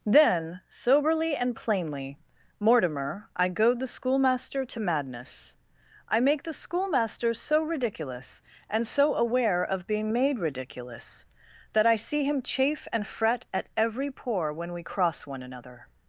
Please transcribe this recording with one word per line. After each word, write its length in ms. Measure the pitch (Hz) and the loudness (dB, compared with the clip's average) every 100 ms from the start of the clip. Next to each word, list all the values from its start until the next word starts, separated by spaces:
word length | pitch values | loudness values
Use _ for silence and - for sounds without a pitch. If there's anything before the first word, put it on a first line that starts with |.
'Then 560 | 214 254 277 175 160 180 _ | 6 6 6 2 -2 -8 _
soberly 680 | - 240 285 294 320 320 | -2 4 4 4 0 0
and 200 | 302 254 | 0 -2
plainly, 600 | 233 - 196 165 143 135 139 _ _ _ _ | -2 -2 0 0 -4 -8 -12 _ _ _ _
Mortimer, 720 | 208 240 180 147 139 196 - | 4 6 4 0 -4 -6 -8
I 140 | - 185 | -2 0
goad 280 | 180 226 247 | 4 2 2
the 60 | |
schoolmaster 800 | 254 - 254 269 262 254 - 269 | -4 -2 0 2 2 2 -2 -4
to 140 | 262 240 | -4 -4
madness. 760 | 202 156 139 123 127 - - - _ _ _ - - | 0 0 -2 -8 -8 -8 -8 -14 _ _ _ -20 -2
I 100 | 226 | 2
make 220 | 262 294 | 4 2
the 120 | 330 | -2
schoolmaster 800 | - - 349 381 285 226 - 233 | -6 -2 -2 2 2 0 0 -2
so 260 | 233 - 302 | -2 0 0
ridiculous, 800 | 311 320 233 - 139 123 - - _ - _ | 2 -2 -2 -4 -6 -6 -8 -10 _ -20 _
and 200 | 220 233 | -2 0
so 260 | - 294 | 2 2
aware 500 | 220 233 247 233 180 | 4 2 2 2 2
of 220 | 180 190 | 0 -2
being 260 | 180 214 214 | -2 -2 0
made 260 | 233 277 247 | 2 2 2
ridiculous, 840 | 165 131 123 127 123 120 - - - _ - - - | -2 -2 -8 -8 -8 -8 -8 -10 -12 _ -20 -20 -2
that 120 | 220 226 | 2 4
I 100 | 226 | 2
see 280 | - 294 | 0 0
him 180 | 277 294 | 0 0
chafe 460 | - - 277 302 - | -2 0 0 0 -6
and 120 | 226 208 | -6 -6
fret 400 | - 220 240 - | -2 0 0 -4
at 160 | 190 - - | -6 -4 -2
every 340 | 226 220 285 | -2 -2 -6
pore 440 | 269 254 202 151 | -6 -4 -2 -2
when 180 | 151 170 | -4 -6
we 120 | 175 | -8
cross 420 | 165 - 175 - - | -6 0 0 0 -8
one 160 | 135 | -10
another. 480 | 127 127 127 123 - _ | -10 -12 -14 -18 -20 _